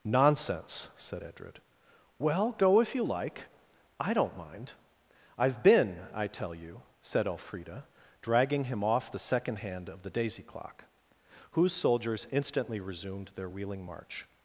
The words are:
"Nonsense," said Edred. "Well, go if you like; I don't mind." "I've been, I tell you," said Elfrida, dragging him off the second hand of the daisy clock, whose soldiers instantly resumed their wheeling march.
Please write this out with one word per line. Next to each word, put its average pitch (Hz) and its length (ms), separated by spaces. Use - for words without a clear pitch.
"Nonsense," 127 920
said - 260
Edred. - 400
"Well, 180 340
go 196 260
if 233 160
you 247 80
like; 107 440
I 196 140
don't 113 240
mind." 90 360
"I've 123 240
been, 107 520
I 104 160
tell 85 260
you," 85 280
said 107 260
Elfrida, 90 580
dragging 131 440
him 117 200
off 117 260
the 101 80
second 120 400
hand 92 300
of 92 140
the 95 80
daisy 117 320
clock, - 420
whose 175 220
soldiers 117 580
instantly 127 480
resumed 95 560
their 95 140
wheeling 98 380
march. - 440